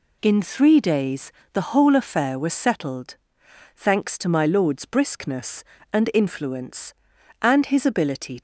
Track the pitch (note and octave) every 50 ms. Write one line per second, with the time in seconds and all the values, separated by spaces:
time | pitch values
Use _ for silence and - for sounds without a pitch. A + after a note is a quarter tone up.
0 | _ _ _ _ - G#3+ G#3 G#3 F#3 - - - C4+ D4+ D#4+ D4 - F3+ D#3 C#3
1 | C3+ C3+ C3 C3+ - - _ _ _ _ _ G3+ F3 - - C#4+ C#4+ D4 C#4 C4+
2 | - - - E3+ C#3+ C3+ C3 C3 D3 E3 - - - B3 A3+ - - C#3+ C3 B2+
3 | B2 - - _ _ _ _ _ _ _ - - - _ _ _ - G#3 G3 G3+
4 | - - - - - F3+ E3+ D#3+ D#3 D3+ F3 G3+ F#3 D#3 C#3 - - _ - C4
5 | C#4+ - - _ - - C3+ B2+ - - - - - _ - _ - _ - G#3+
6 | A3+ - - G#3+ G#3 F#3 - - D3+ C3+ C3 B2+ B2+ B2+ - - - - _ _
7 | _ _ _ _ _ _ - _ - A#3 C4+ C#4+ C#4 - C4+ C#4 - - - F#3+
8 | D#3 C#3+ C3+ - - - C3 A2+